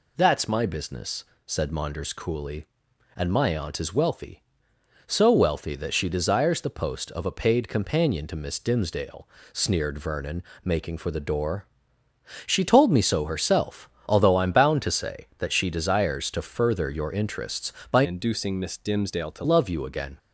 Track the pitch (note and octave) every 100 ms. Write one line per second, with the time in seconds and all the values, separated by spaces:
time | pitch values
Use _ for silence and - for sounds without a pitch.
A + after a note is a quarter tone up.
0 | _ - F3+ C#3+ - A2 A2+ D#2 - B1+
1 | - - - _ - - D2+ D#2 D2 D2
2 | D2 - - D#2 C#2+ D2+ - _ _ _
3 | _ - F2+ G#2 B2+ D#2 D2 - D#2+ G#2
4 | E3 - - F2 _ _ _ _ _ _
5 | - - A3 G#3 E2+ D2 D#2+ C#2+ D2+ -
6 | F2+ F2+ E2+ G#2 D#3 E3+ C#3 - D2 C2
7 | - - D#2 - A2+ A#2+ A2+ A2 - D#3
8 | E3 D#2+ D#2 D#2+ C#2+ - - A#2+ F2+ D2+
9 | C#2 - - - - - - F2 D2 D2
10 | D#2+ D2+ C#2+ E2 - - F#2 E2 - E2
11 | F2+ D#2 D2 D2+ D2+ G2 - _ _ _
12 | _ _ - - - - F3+ B3 D4 C3+
13 | - F2 D2+ D#2+ - F#3 - - - _
14 | - G#2 G2 F#2 F#2 F2+ D3 D3+ - -
15 | - - - _ - - F#2 E2 E2 G2
16 | F#2 C#2 - E2 - - A#2+ F#2+ C#2+ D2
17 | D2+ F#2+ G#2+ - A#1 - - - - B2
18 | C#3 F2+ A#2 A2 G2+ F#2+ F#2 - - G#2
19 | G2 F2 D#2 - D3 E3 G#2+ E2 C2+ C#2+
20 | C#2 D2 _